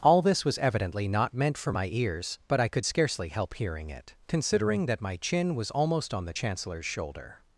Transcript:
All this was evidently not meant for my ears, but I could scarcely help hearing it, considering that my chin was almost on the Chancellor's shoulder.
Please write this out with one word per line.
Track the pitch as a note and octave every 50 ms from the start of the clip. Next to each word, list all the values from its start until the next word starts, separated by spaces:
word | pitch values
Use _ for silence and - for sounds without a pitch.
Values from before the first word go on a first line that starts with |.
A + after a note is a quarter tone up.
| -
All | D3 E3+ F3+ E3
this | G3 F#3 - -
was | D3 A#2+
evidently | - C#3 C3 G#2+ G#2+ G2 F2+ - G2+ G2+
not | G2 G2+ G#2+ A#2 -
meant | - B2 C#3 D3+ C#3 -
for | - D3
my | - F#2 F#2+ F#2
ears, | G#2 A#2+ B2 G2+ E2 D#2+ F2 - - - -
but | _ C#3+ C3
I | A#2+ G#2+
could | - C3 A2+
scarcely | - - F3 D#3+ C3 - - F2+ E2
help | - A2 F#2+ - -
hearing | - A#2+ F2+ D#2+ D#2 D#2 D#2
it, | C#2+ B1+ - - - - - -
considering | - D#3+ C#3 - - G3+ G#3+ G#3+ G#3+ G3+ F3+
that | C3+ A2+ -
my | G#2+ F#2+ F2+
chin | F2 - - F3+ F3 F3 F3+ E3
was | A#2+ G#2+ -
almost | - C#3 D3+ D#3+ E3 D#3+ - -
on | - G2 F2+
the | E2+
Chancellor's | E2 - - A2 F#2+ - - F#2+ E2+ E2 E2
shoulder. | - - G#2+ E2 D2 C#2 D2 C#2 - - - _ _ _